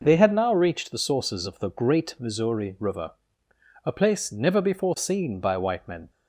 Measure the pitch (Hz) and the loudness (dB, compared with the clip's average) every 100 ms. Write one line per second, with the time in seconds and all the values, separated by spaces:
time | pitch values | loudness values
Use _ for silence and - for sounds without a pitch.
0 | 147 165 214 208 240 196 175 165 - 123 | 6 6 6 6 2 4 2 0 -8 -6
1 | - 139 - 95 92 - 98 - 120 160 | -2 -2 -2 -6 -8 -6 -8 -2 2 2
2 | 160 - 120 104 113 110 101 95 104 95 | 0 -8 -8 -4 -2 -2 -4 -4 -4 -4
3 | 80 _ _ _ _ _ _ - - - | -8 _ _ _ _ _ _ -8 -8 0
4 | 214 202 - 104 139 202 190 190 185 165 | 0 0 -4 -2 0 2 0 0 -2 -2
5 | - 196 165 95 95 95 92 90 - 85 | -2 -2 -2 -2 -2 0 -2 -4 -8 -14
6 | 82 _ | -14 _